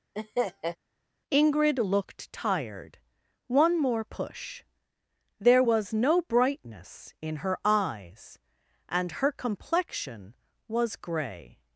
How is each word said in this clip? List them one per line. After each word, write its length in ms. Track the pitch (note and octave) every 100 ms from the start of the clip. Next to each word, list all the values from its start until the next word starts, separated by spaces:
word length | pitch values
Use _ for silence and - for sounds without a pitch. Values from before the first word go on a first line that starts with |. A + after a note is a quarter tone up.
| _ G#3 G#3+ - G#3+ _ E3 F3 _ _ _ _ _
Ingrid 480 | C4+ D4+ D4 D4+ C4
looked 520 | G3 G3+ - - -
tired; 680 | - A3+ F3+ A#2 G2+ D#2+ - _ _ _ _ _
one 320 | B3+ E4 F4
more 240 | C#4 A3+
push 580 | G#3+ - E3 - - - _ _ _ _ _ _ _ _
there 240 | G#3+ B3+
was 340 | B3 A3+ G3+
no 280 | G#3+ B3+ F4
brightness 920 | - A#3 B3+ - A#2+ G#2+ - - - _
in 140 | D#3 D#3
her 220 | F#3 F#3
eyes, 760 | G#3 G#3+ F3 A2 F2 - - - _ _ _ _ -
and 240 | F3 F3+
her 200 | - C#4
complexion 1040 | - A3 G#3 - E4+ - - - A2+ F#2+ - _ _ -
was 280 | A3+ A#3 -
gray. 600 | - E3 C3 F2+ B1+ A#1+ _